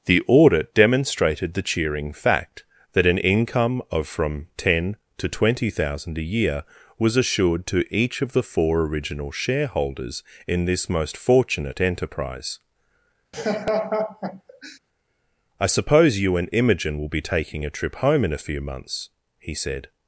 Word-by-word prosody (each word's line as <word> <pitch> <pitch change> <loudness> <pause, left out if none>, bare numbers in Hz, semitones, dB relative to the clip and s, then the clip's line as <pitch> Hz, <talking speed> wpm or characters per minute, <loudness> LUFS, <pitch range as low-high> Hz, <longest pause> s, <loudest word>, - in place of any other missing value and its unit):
The - - +5
audit - - +7
demonstrated 105 - +3
the 100 - -2
cheering 75 -4 -2
fact - - -1 0.3
that 90 - +4
an 90 0 +5
income 115 +5 +2
of 80 -2 -2
from 75 0 -4
ten 90 +5 +1 0.2
to - - -3
twenty 115 +1 +1
thousand 80 -1 -4
a 80 - -3
year 80 -5 -1 0.3
was 115 +2 +1
assured 90 -7 +2
to 90 -2 +1
each 120 +6 0
of 130 -2 -5
the 130 - +2
four 80 -4 0
original 75 -2 -5
shareholders 125 - -3 0.2
in 90 0 -1
this 90 0 -1
most 80 -4 -2
fortunate 120 - +2
enterprise. 85 -8 -4 3.0
"I - - +1
suppose 150 -7 +5
you 95 -2 +1
and 85 0 -3
Imogen 105 -10 +2
will 75 0 -6
be 75 -1 -3
taking 75 0 -3
a 75 - -5
trip - - -6
home - - +3
in - - -2
a - - -7
few 75 -2 -6
months?" 70 -2 -8 0.3
he - - -10
said. - - -5
90 Hz, 145 wpm, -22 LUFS, 75-115 Hz, 3.0 s, audit